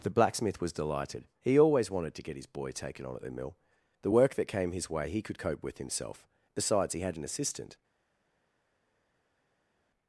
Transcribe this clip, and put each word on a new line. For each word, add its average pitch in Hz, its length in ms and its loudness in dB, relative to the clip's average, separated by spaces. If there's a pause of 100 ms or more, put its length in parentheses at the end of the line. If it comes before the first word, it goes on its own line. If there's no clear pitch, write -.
The 101 80 -2
blacksmith 104 500 4
was 85 140 -2
delighted. 73 540 -4 (120)
He 131 200 4
always 147 320 6
wanted 85 240 -4
to - 80 -12
get 78 120 -8
his 67 120 -12
boy 67 240 -6
taken 67 340 -8
on 64 100 -8
at 55 60 -10
the 55 80 -8
mill. 64 260 -8 (460)
The 98 100 2
work 120 260 6
that 98 120 0
came 90 240 0
his 90 180 -6
way 76 220 -4
he 101 120 -4
could - 160 -8
cope 80 220 -4
with 67 180 -8
himself; - 480 -8 (280)
besides, 98 400 2
he 82 60 -4
had 90 180 -4
an 73 60 -6
assistant. - 540 -6 (2250)